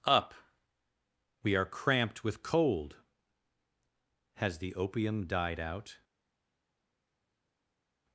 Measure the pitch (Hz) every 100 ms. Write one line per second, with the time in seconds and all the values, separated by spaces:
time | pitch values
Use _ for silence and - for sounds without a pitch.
0 | - 131 - - _ _ _ _ _ _
1 | _ _ _ _ 110 95 92 - - 127
2 | 113 - 110 - - 165 156 87 73 -
3 | _ _ _ _ _ _ _ _ _ _
4 | _ _ _ - 107 82 92 92 95 113
5 | 107 107 85 92 85 85 82 92 - -
6 | _ _ _ _ _ _ _ _ _ _
7 | _ _ _ _ _ _ _ _ _ _
8 | _